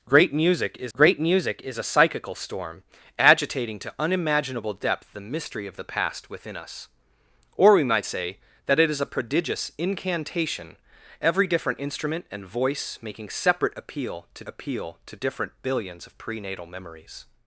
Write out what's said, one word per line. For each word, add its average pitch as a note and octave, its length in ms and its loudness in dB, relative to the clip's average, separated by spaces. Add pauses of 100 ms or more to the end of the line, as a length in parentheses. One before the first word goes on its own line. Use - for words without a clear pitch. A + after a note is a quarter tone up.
Great D3 280 4
music D#3 440 0
is B2 160 -10
great D3+ 260 4
music D#3+ 420 0
is B2 160 -8
a A2+ 60 -4
psychical D3+ 540 2
storm, F2 480 -8 (340)
agitating B2+ 600 4
to - 180 -10
unimaginable D3 760 0
depth G2+ 380 -2
the G2+ 80 -10
mystery A2 460 -6
of F#2+ 100 -10
the - 80 -8
past - 460 -4
within G2+ 260 -10
us. - 320 -12 (680)
Or G3+ 180 10
we E3+ 100 6
might A2+ 220 2
say F2+ 360 -4 (260)
that C#3 140 4
it D#3+ 100 6
is C#3+ 100 -2
a C#3+ 60 2
prodigious B2+ 720 -2
incantation, E3 1000 -4 (460)
every E3+ 260 4
different D3+ 320 0
instrument D3+ 500 -2
and G2+ 160 -8
voice B2 560 0
making A2 280 -8
separate - 480 0
appeal G#2 560 -8
to - 140 -16
appeal G#2 580 -6
to - 100 -14
different A2+ 380 -4 (100)
billions G2+ 420 -2
of - 140 -20
prenatal G2 480 -8
memories. E2+ 600 -12 (200)